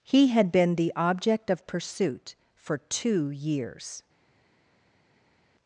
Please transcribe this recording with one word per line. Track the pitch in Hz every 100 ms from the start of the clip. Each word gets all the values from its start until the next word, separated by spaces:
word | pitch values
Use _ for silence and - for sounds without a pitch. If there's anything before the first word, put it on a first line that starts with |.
He | - 262 277
had | 226 190
been | 185 175
the | 170 170
object | - 170 185 226 220 -
of | 180 -
pursuit | 208 - - 180 120 - - _
for | _ - 147
two | _ - 240 196 143
years. | 143 151 147 113 - - - _ _ _ _ _ _ _ _ _ _ _ _ _ _ _ _